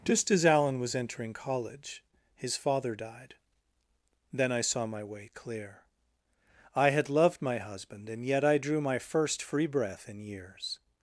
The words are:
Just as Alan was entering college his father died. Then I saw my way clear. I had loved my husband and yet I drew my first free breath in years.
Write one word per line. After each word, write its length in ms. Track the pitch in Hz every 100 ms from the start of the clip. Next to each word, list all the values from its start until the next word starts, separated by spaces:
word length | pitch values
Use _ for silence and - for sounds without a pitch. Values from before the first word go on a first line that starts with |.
Just 280 | - 220 -
as 140 | 196
Alan 340 | 165 151 143 131
was 160 | 123
entering 380 | 127 120 - 113
college 680 | 107 - 131 113 143 - - _ _ _
his 240 | _ 127 -
father 380 | 143 135 123
died. 400 | 107 110 117 131 - _ _ _ _ _ _ _ _ _
Then 180 | 127 127
I 100 | 123
saw 260 | 117 131 113
my 160 | 107
way 260 | 104 104 101
clear. 480 | - - 113 101 101 _ _ _ _ _ _ _ _ -
I 140 | - 143
had 180 | 147 143
loved 320 | 143 170 -
my 200 | 135 120
husband 500 | 98 98 - 104 107
and 160 | 110
yet 180 | 123 135
I 140 | 147 147
drew 240 | 139 156
my 160 | 139 123
first 460 | - 160 151 -
free 260 | - 143 160
breath 420 | 139 104 92 -
in 120 | 104
years. 580 | 104 98 92 - - - _ _